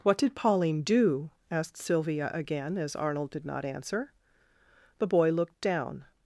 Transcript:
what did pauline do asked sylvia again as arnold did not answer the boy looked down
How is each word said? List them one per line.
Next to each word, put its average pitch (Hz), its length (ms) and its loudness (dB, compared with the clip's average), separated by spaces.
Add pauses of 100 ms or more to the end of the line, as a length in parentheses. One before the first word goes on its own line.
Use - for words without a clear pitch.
what 202 140 4
did - 180 2
pauline 175 460 2
do 160 500 2 (180)
asked 160 280 -4
sylvia 156 560 -2
again 156 440 -4
as 151 180 -4
arnold 147 360 -4
did 156 140 -10
not 139 200 -6
answer 143 480 -6 (880)
the 214 80 0
boy 170 240 4
looked 170 300 -2
down 139 440 -4 (200)